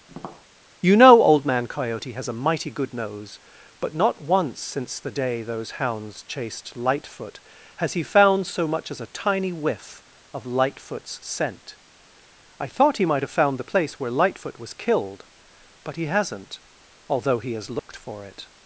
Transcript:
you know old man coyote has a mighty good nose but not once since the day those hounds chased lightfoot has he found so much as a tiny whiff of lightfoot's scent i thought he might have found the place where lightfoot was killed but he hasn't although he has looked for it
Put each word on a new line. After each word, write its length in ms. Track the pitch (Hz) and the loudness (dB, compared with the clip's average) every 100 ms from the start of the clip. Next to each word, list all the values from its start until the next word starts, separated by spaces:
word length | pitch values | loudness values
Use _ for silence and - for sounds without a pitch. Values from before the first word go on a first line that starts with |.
| _ - - - _ _ _ _ | _ -14 -14 -16 _ _ _ _
you 120 | 175 | 4
know 280 | 208 262 233 | 10 12 12
old 240 | 160 151 139 | 10 6 4
man 220 | 127 117 | 0 -2
coyote 440 | - 120 113 131 | -4 -4 -4 -6
has 160 | 113 117 | -8 -8
a 60 | |
mighty 360 | 113 143 165 131 | -2 -2 -2 -4
good 240 | 113 127 | -6 -6
nose 480 | 120 107 104 104 - - - - _ | -4 -8 -8 -14 -18 -20 -20 -20 _
but 140 | 175 | -8
not 300 | 156 220 - | 0 0 0
once 380 | 151 190 151 107 | 0 0 0 -6
since 380 | - 143 123 - | -10 -8 -8 -10
the 120 | 143 | -8
day 320 | 120 131 120 | -4 -2 -4
those 280 | 113 113 113 | -6 -6 -8
hounds 520 | - 131 110 107 - | -4 -4 -4 -10 -14
chased 520 | - 143 113 - - 123 | -12 -8 -8 -10 -16 -4
lightfoot 640 | 123 143 - - 107 - - - - - | -2 -2 -6 -14 -14 -14 -20 -20 -20 -6
has 180 | 160 | -4
he 100 | 185 | -4
found 440 | 147 202 202 196 180 | 4 6 6 4 -2
so 200 | - 160 | -4 -2
much 220 | 160 - | -2 -6
as 100 | 131 | -12
a 80 | 117 | -10
tiny 460 | - 208 190 190 | -6 -2 -2 -4
whiff 500 | 170 147 104 - - - - - | -2 -4 -4 -10 -20 -20 -20 -14
of 140 | 135 120 | -12 -4
lightfoot's 720 | 123 135 - - 123 - - | 0 0 -2 -12 -12 -12 -16
scent 560 | - - 147 104 - - _ _ _ - - _ _ - | -12 -4 -4 -6 -20 -20 _ _ _ -20 -20 _ _ -12
i 60 | 139 | -12
thought 320 | - 294 277 | 2 2 2
he 80 | 175 | 0
might 180 | 143 | 0
have 80 | 135 | -2
found 280 | - 143 127 | 0 0 0
the 40 | |
place 380 | - 202 151 - | -2 -2 -2 -6
where 100 | 123 | -4
lightfoot 480 | 127 185 - 143 - | 0 0 0 -14 -14
was 160 | 117 | -16
killed 520 | - - 202 98 101 - _ _ - - - | -8 0 0 0 -10 -20 _ _ -20 -20 -14
but 120 | - 156 | -12 -6
he 100 | 156 | -2
hasn't 540 | 196 196 104 95 - _ _ - _ - | -2 -2 -8 -12 -18 _ _ -20 _ -4
although 300 | 131 123 120 | -2 0 0
he 140 | 120 | -2
has 180 | 113 101 | -8 -6
looked 260 | 120 - - | -8 -10 -18
for 280 | - 104 | -14 -14
it 240 | 101 - - - | -14 -18 -20 -20